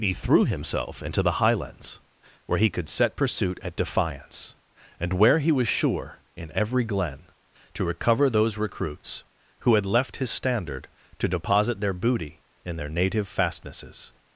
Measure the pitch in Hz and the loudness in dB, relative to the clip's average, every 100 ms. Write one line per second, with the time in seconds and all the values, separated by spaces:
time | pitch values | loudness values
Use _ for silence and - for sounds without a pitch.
0 | 95 92 - 165 170 80 - 71 58 - | 0 -2 2 4 4 0 -2 -2 -4 -8
1 | 78 98 87 - 113 110 65 - - - | -4 0 0 2 2 2 -4 -8 -12 -14
2 | _ _ - _ - 90 107 92 80 - | _ _ -20 _ -2 2 2 2 -2 2
3 | 117 - 131 - 92 92 92 - 90 - | 0 0 -2 2 0 -2 -8 -4 0 0
4 | 82 69 - - - - _ _ - _ | 0 -4 -10 -10 -10 -14 _ _ -20 _
5 | 90 90 110 156 147 139 120 - 147 87 | -2 4 6 6 2 2 2 2 0 0
6 | 69 - _ - 82 92 107 127 113 98 | -4 -14 _ -12 -6 -2 0 0 0 0
7 | 82 67 - _ _ _ - - 87 87 | -2 -4 -16 _ _ _ -14 -4 -2 0
8 | - 117 139 110 113 104 107 - 85 76 | 2 4 4 4 2 0 -4 -2 -6 -4
9 | - - - _ _ _ 120 110 98 104 | -8 -8 -12 _ _ _ 2 2 4 0
10 | - - 127 - 131 120 80 67 - _ | 0 -4 -2 0 0 -2 -4 -8 -10 _
11 | _ - 95 85 104 104 107 98 101 90 | _ -4 -2 -2 2 2 2 0 -2 0
12 | 113 120 76 - _ _ 90 80 73 80 | 0 0 -4 -12 _ _ -8 -6 -2 0
13 | 95 110 101 - 87 - 82 - 76 - | 0 0 -2 0 0 -2 -8 -10 -10 -14
14 | - _ _ | -16 _ _